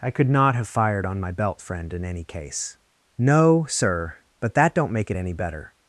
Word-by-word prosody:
I 125 +1 -3
could 130 +1 +2
not 135 -1 +5
have 120 -3 -3
fired 105 -2 0
on 95 +1 -5
my 90 -1 -5
belt 100 +1 -3
friend 85 -2 -9
in 90 0 -7
any 90 -1 -8
case." 80 -3 -8 0.4
"No, 160 +5 +6
sir, 85 - -1 0.2
but - - -4
that - - +5
don't - - 0
make 110 -2 -3
it 105 - -3
any 90 -1 -5
better." 80 -3 -8
95 Hz, 215 wpm, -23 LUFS, 90-125 Hz, 0.4 s, No